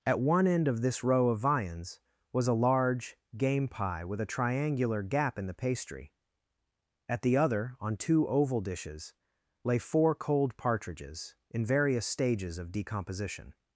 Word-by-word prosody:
At 130 Hz, -2 st, +3 dB
one 170 Hz, +9 st, +4 dB
end 170 Hz, -4 st, +3 dB
of 120 Hz, -4 st, +1 dB
this 125 Hz, -1 st, 0 dB
row 125 Hz, -1 st, +4 dB
of 115 Hz, -2 st, 0 dB
viands 95 Hz, -11 st, -1 dB, 0.3 s
was 125 Hz, 0 st, +1 dB
a 125 Hz, -, +4 dB
large 125 Hz, +1 st, +2 dB, 0.2 s
game 135 Hz, +2 st, +1 dB
pie 95 Hz, -8 st, -5 dB
with 100 Hz, +4 st, -6 dB
a 110 Hz, -, -1 dB
triangular 125 Hz, -1 st, -1 dB
gap 140 Hz, +4 st, 0 dB
in 100 Hz, -, -5 dB
the 95 Hz, -, -7 dB
pastry; 85 Hz, -, -5 dB, 0.9 s
at 120 Hz, -, -3 dB
the 125 Hz, +1 st, +3 dB
other, 125 Hz, -5 st, +1 dB
on 110 Hz, 0 st, -4 dB
two 160 Hz, -, +3 dB
oval 130 Hz, -4 st, +2 dB
dishes, 85 Hz, -5 st, -8 dB, 0.5 s
lay 120 Hz, 0 st, +2 dB
four 160 Hz, +5 st, +3 dB
cold 140 Hz, -5 st, 0 dB
partridges 85 Hz, -, -4 dB, 0.2 s
in 115 Hz, 0 st, -2 dB
various 135 Hz, -3 st, +2 dB
stages 100 Hz, -, -1 dB
of 90 Hz, -1 st, -10 dB
decomposition. 100 Hz, -2 st, -6 dB
120 Hz, 155 wpm, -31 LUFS, 100-135 Hz, 0.9 s, one